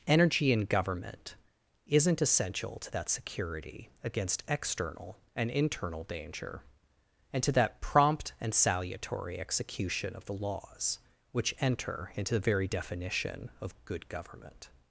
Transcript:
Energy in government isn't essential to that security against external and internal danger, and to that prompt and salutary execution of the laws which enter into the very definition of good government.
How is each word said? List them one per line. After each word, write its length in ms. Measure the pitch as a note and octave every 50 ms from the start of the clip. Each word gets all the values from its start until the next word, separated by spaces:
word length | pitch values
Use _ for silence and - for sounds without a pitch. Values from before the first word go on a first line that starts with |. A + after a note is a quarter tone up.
| -
Energy 440 | - D3+ E3 F3 E3 - - D3+ C3+
in 140 | A#2+ A2 G#2
government 680 | - - G2 F#2 G2 F#2 F2 G2+ G#2+ - - - - - - _ _ _ _ _ _ _ _ _
isn't 360 | - C#3+ D3+ D3 F3+ E3 -
essential 580 | D3+ C3+ - - G#2 F2+ E2+ - - G#2 A#2 -
to 100 | - -
that 180 | - F2+ E2 -
security 800 | - - - - - - F#2+ E2 D#2+ D#2 - - - - - - - _ -
against 400 | A#2+ - A2 G2 F#2 - - -
external 720 | - D3 - - - - - F2 D2+ - - E2+ F#2 - - _ _ _
and 160 | - A#2 A#2
internal 520 | C#3 C#3+ D3+ D3+ - - - F2 E2 D#2+ E2
danger, 600 | - F2 E2 D2+ D#2+ - - - - - - - - - _ _ _ _ _ _ _ _ _ _ _
and 120 | - C3+ -
to 80 | -
that 280 | C3+ C#3 A2+ - - -
prompt 520 | - - - D3 C#3+ D3+ D#3 D3+ - - - -
and 120 | - A2+ -
salutary 880 | - - A2 F2+ F2+ F#2 F2+ G2 G2+ - - G#2 G2 F#2 F2 F2+ F2+
execution 760 | E2 - - - - - - - G2 F2+ - - - F#2+ F#2
of 100 | F#2 -
the 80 | - G2+
laws 680 | G2 G2+ G2+ G2 - - - - - - - - - _ - _ _ _ _
which 240 | - B2 - - - -
enter 520 | C#3 C3 B2 - - - - - F2+ - -
into 180 | G#2 G#2 - A#2+
the 60 | G#2+
very 280 | - A#2 G#2 F#2+ F#2+
definition 840 | F#2+ - F#2 - - F2+ F2+ F2 F2+ - - - F#2+ F2+ F2+ - - - -
of 120 | - F#2+ - - -
good 240 | - F#2 E2 - -
government. 600 | - E2 - - - - - - - - - - - - _ _